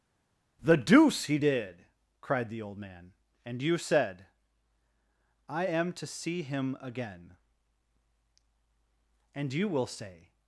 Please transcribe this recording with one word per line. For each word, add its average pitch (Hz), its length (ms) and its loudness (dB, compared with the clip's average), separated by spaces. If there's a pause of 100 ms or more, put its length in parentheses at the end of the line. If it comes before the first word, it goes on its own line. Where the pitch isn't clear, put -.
(600)
"The 160 140 6
deuce 226 480 6
he 147 140 0
did!" 120 500 -2 (340)
cried 123 280 -2
the 113 120 -8
old 101 180 -12
man. 90 340 -16 (320)
"And 120 180 -6
you 165 140 2
said?" 107 500 0 (1200)
"I 165 180 -2
am 170 260 0
to 156 140 -10
see 170 360 -6
him 135 380 -4
again." 101 560 -10 (2000)
"And 139 180 -6
you 190 160 -2
will 131 180 0
say 90 440 -16 (160)